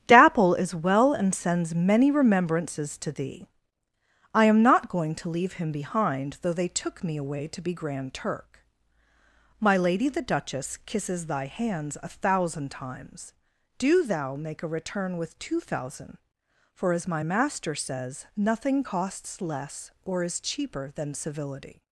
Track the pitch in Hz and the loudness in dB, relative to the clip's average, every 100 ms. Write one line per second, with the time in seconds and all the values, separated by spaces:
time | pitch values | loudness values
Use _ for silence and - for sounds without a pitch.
0 | - 240 311 262 180 - 175 175 175 202 | 12 10 12 8 4 4 -2 -2 2 4
1 | 269 277 190 - 180 175 165 170 185 220 | 4 4 0 0 -2 -2 -2 0 2 4
2 | 277 285 254 190 175 160 151 - 147 - | 4 6 4 4 2 -2 -2 -8 -8 -6
3 | - 143 135 - - _ _ _ _ _ | -8 -6 -8 -10 -20 _ _ _ _ _
4 | _ _ _ 214 220 214 233 339 - 180 | _ _ _ 4 6 8 8 6 2 -4
5 | 156 156 175 170 180 - 160 147 139 220 | -4 -4 -6 -4 -4 -4 -6 -6 -6 -2
6 | 202 135 139 - 175 170 175 - 339 - | -2 -2 -8 -6 -4 -2 -4 -4 -8 -6
7 | 170 151 139 143 151 - 170 170 156 139 | -6 -4 -6 -6 -8 -8 -8 -6 -6 -6
8 | 135 - 214 156 _ _ _ _ _ _ | -8 -8 -6 -8 _ _ _ _ _ _
9 | _ _ _ _ _ _ 208 190 180 190 | _ _ _ _ _ _ 2 4 2 2
10 | 277 330 254 151 - 131 - - - 208 | 0 -2 -2 -2 -2 -8 -8 -12 -8 -6
11 | - 180 160 139 139 - 233 170 147 - | -4 -8 -6 -6 -6 -6 -6 -4 -6 -10
12 | 156 - 202 190 175 160 139 - 127 127 | -14 -4 0 0 0 -4 -10 -10 -12 -12
13 | - - - _ _ _ _ _ 262 359 | -16 -20 -20 _ _ _ _ _ 4 4
14 | 269 165 135 139 156 156 160 160 - 208 | 4 -2 -2 -6 -8 -8 -6 -6 -6 -6
15 | 185 175 165 _ - 330 - 135 127 - | -4 -4 -8 _ -4 -4 -2 -6 -6 -12
16 | - - _ _ _ _ _ _ 185 170 | -18 -20 _ _ _ _ _ _ 0 0
17 | 185 160 156 196 294 - 165 143 - 131 | -2 -4 0 0 0 -2 -8 -6 -6 -6
18 | 127 143 - - 202 226 277 277 254 185 | -8 -12 -12 -2 0 0 0 -2 -2 -4
19 | 185 - - - 170 143 147 - - _ | -4 -6 -16 -8 -6 -6 -8 -14 -18 _
20 | - 180 175 - - - 277 139 139 156 | -6 -4 -2 -4 -6 -6 -6 -6 -10 -8
21 | 147 143 160 147 143 135 - - _ | -8 -6 -8 -6 -8 -8 -14 -20 _